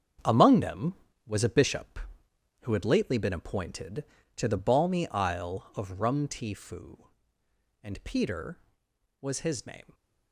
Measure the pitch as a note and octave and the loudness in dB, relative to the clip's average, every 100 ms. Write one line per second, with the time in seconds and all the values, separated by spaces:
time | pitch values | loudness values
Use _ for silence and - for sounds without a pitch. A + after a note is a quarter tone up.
0 | _ - - A#2 A3+ A3+ F2 D#2+ D3+ - | _ -4 2 8 8 8 2 -4 -8 -8
1 | _ _ - G#2+ A2 - - - - - | _ _ -4 0 2 4 2 0 -8 -10
2 | - - _ _ _ _ - G#2 G2 F3 | -10 -14 _ _ _ _ -2 -2 2 2
3 | - B2 G2+ G2 - G#2 F2 - F2 A2 | 2 -2 -2 -4 -6 -6 -6 -10 -10 -10
4 | - _ _ - A#2 G2+ G#2+ C3 F3+ F3+ | -12 _ _ -4 -2 0 4 4 4 0
5 | E3+ G#2 F#2 F2 F2 F#2+ - - F#2+ F#2+ | -2 0 0 -2 -6 -8 -8 -10 -8 -2
6 | A2+ C#3+ D3 - A2+ G2 - F2+ - - | 0 0 -4 -6 -8 -8 -12 -14 -14 -20
7 | _ _ _ _ _ _ _ _ G#2+ G2 | _ _ _ _ _ _ _ _ -12 -12
8 | - C4 E3+ E2 - F3 _ _ _ _ | -6 -2 -2 -4 -8 -14 _ _ _ _
9 | _ _ C3+ C3+ E3 B2+ - - - _ | _ _ -8 -4 -4 -6 -10 -18 -20 _
10 | _ _ _ | _ _ _